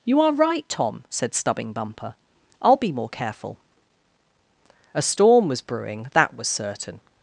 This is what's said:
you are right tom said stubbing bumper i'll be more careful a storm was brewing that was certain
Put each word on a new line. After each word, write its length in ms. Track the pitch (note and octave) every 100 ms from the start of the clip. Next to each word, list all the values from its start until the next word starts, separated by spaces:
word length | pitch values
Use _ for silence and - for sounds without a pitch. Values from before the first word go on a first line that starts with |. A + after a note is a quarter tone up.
you 160 | - C#4
are 120 | D#4
right 340 | D4 D#4+ E4+ -
tom 380 | - A#2+ A#2 -
said 260 | - A#2+
stubbing 380 | - C3 A#2+ A2+
bumper 420 | A2 G#2+ - A2+ - _ _ _ _
i'll 180 | A3 C#4
be 140 | A3
more 180 | B2+ A2+
careful 500 | - A#2 - G#2 A2+ _ _ _ _ _ _ _ _ _ _ _ _ _
a 80 | A2+
storm 460 | - - G#3 A#3+ F3+
was 120 | B2
brewing 460 | - A#2 G#2+ G#2+ A#2+
that 240 | E3 D3+ B2
was 100 | A2
certain 540 | - G#2 G2+ - G2+ _ _